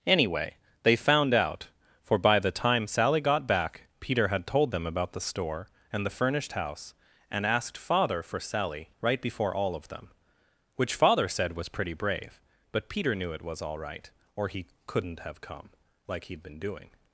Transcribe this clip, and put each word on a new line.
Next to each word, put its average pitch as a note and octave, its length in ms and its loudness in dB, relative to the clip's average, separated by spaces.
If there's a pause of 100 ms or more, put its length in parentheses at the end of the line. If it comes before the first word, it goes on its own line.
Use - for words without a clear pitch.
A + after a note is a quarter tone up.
Anyway, G#2 480 2 (280)
they A#2 120 8
found D3 380 4
out, F2 340 2 (360)
for A2 140 2
by G#2 220 6
the F#2 120 2
time A#2+ 360 0
Sally C3+ 340 2
got C#3+ 260 0
back F2+ 360 0 (160)
Peter A#2 300 0
had F#2+ 180 -2
told C#3 240 2
them E2+ 160 -2
about F2 260 -2
the - 80 -8
store, E2 480 -6 (240)
and G2+ 140 -2
the - 100 -4
furnished C3+ 380 -2
house, D2+ 400 -8 (360)
and G2+ 160 -2
asked A#2 300 0
father D#3 460 0
for - 180 -6
Sally E2 480 -4 (140)
right B2+ 200 0
before G#2+ 320 -2
all F#2+ 220 0
of D#2 140 -10
them, D#2+ 180 -12 (720)
which C3 180 0
father D#3+ 320 6
said E2+ 300 -2
was E2 100 -4
pretty F2+ 240 -4
brave; F2 480 -4 (320)
but A2 160 -2
Peter D#3+ 260 -2
knew F2+ 200 -4
it D#2 80 -8
was E2 200 -8
all D#2 160 -6
right D#2 320 -10 (280)
or G2+ 100 -2
he F#2 200 -8 (180)
couldn't F2 340 -2
have D2+ 220 -12
come D2+ 260 -12 (400)
like F2+ 160 -6
he'd E2+ 180 -12
been D#2 180 -16
doing. F#2+ 320 -8 (220)